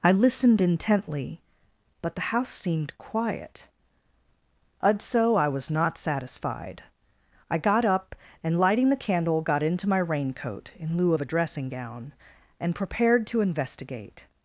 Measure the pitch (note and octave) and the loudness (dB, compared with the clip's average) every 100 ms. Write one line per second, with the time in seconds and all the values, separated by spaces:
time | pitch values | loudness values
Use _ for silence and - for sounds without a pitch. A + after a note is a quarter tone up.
0 | F3+ F#3+ B3 - B3 G#3+ F3+ E3 - G#3 | 6 6 4 6 6 6 4 2 2 0
1 | - D3 B2+ D#3+ _ _ _ _ _ _ | 0 -6 -6 -12 _ _ _ _ _ _
2 | E3+ - - A#3 B3+ - - D#3+ D3 - | -8 -6 -4 -4 -4 -4 -2 -2 -4 -10
3 | - A3 A3+ - - - - _ _ _ | -6 -4 -2 -4 -10 -16 -20 _ _ _
4 | _ _ _ _ _ _ _ _ F#3+ G#3 | _ _ _ _ _ _ _ _ 0 0
5 | - A#3+ A3+ G#3+ D3 C#3 - D#3 E3 - | 0 2 4 4 2 -2 -2 0 0 -2
6 | E3 C#3 B2 - C3+ A#2+ F#2+ - - _ | -4 -4 -6 -6 -6 -6 -10 -14 -20 _
7 | _ _ _ _ _ E3 G#3 G#3+ A#3 F#3+ | _ _ _ _ _ -2 0 2 2 0
8 | - - - - D#3+ E3+ F#3 A3 C4 C4+ | -2 -20 -20 -8 -2 2 4 4 2 2
9 | - F3 E3 D#3+ D#3+ D3 D3+ F3 G3 F#3+ | 0 0 2 0 2 0 0 0 0 0
10 | E3+ D3+ C3+ C3 C3 G2 - - D#3+ E3+ | 0 0 -2 -4 -8 -8 -12 -10 -4 0
11 | F3+ D#3+ C3+ D#3+ E3 - C3 B2+ A#2+ A#2+ | 2 2 0 -2 -2 -4 -6 -8 -10 -10
12 | A#2 - - - _ _ E3+ E3+ F#3+ - | -14 -18 -20 -20 _ _ -4 -2 -6 0
13 | A#3 A#3+ G#3+ A#3 G3 D3+ C3 - C3 B2 | 4 4 2 0 0 0 -4 -8 -10 -10
14 | G2+ - - _ | -12 -18 -20 _